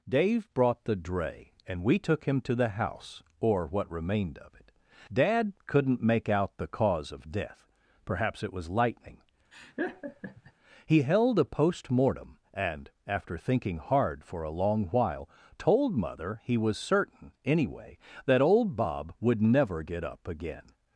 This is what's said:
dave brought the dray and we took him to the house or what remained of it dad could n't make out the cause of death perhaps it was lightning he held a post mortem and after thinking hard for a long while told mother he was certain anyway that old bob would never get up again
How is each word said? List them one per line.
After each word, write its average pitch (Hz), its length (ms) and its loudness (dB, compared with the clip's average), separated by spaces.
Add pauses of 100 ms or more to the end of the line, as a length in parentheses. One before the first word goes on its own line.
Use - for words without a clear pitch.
dave 190 460 0
brought 123 300 2
the 113 100 0
dray 87 560 -6 (160)
and 87 160 -6
we 156 160 4
took - 260 -2
him 139 160 0
to 123 140 -2
the 117 140 0
house - 520 -6 (180)
or 98 280 2
what 78 240 -4
remained 85 480 -2
of - 160 -20
it - 160 -20 (420)
dad 202 400 2 (140)
could 143 200 2
n't 127 140 0
make 113 260 2
out 101 300 0
the 80 100 -6
cause 87 440 0
of 71 200 -14
death - 360 -8 (360)
perhaps - 380 -4
it 101 100 -6
was 90 160 -8
lightning 113 540 -2 (1600)
he 156 160 4
held 208 360 2
a 147 60 4
post - 460 -2
mortem 123 500 0 (140)
and 80 360 -4 (160)
after 95 320 -4
thinking 110 380 -2
hard 80 480 0
for 87 180 -8
a 78 80 -4
long 101 360 0
while 82 420 -2 (300)
told 214 400 2
mother 95 480 -4
he 120 100 0
was 110 220 0
certain - 560 -2 (100)
anyway 120 540 -2 (280)
that 127 140 4
old 180 380 4
bob 80 420 -4
would 113 220 2
never 110 420 4
get 85 220 -6
up - 220 -10
again 78 360 -8 (320)